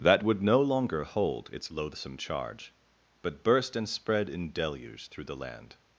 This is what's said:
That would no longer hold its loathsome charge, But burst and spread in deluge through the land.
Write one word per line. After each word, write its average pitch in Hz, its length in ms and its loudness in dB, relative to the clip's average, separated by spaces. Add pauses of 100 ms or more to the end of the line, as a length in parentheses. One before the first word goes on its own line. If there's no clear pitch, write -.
That 95 240 6
would 104 180 2
no 113 200 6
longer 131 420 0
hold 78 480 -2
its - 220 -12
loathsome 76 460 -8
charge, 69 560 -8 (480)
But 73 240 -6
burst 120 320 4
and 110 100 -2
spread - 420 -2
in 82 220 -6
deluge 67 560 -6
through - 160 -14
the 71 140 -8
land. 62 400 -12 (220)